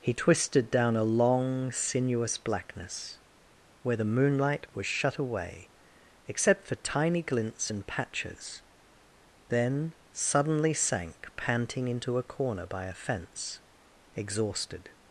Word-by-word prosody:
He 120 - 0
twisted 140 -4 +4
down 120 -2 +4
a 110 - +2
long, 125 +3 +3
sinuous 120 -4 +1
blackness, 105 -6 -6 0.6
where 120 -1 +1
the 110 - -1
moonlight 140 +5 +3
was 95 0 -5
shut 140 +8 +1
away 130 -5 -5 0.6
except - - +4
for - - -4
tiny 165 +4 +1
glints 115 -7 -2
and 100 -2 -6
patches... - - -5 0.9
then 135 +7 0 0.2
suddenly 155 +2 +3
sank 85 - 0
panting 120 +1 -1
into 120 +1 -1
a - - 0
corner 125 -8 -4
by 95 -1 -7
a 95 - -7
fence, - - -6 0.5
exhausted. 105 -1 -3
120 Hz, 120 wpm, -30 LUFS, 110-140 Hz, 0.9 s, twisted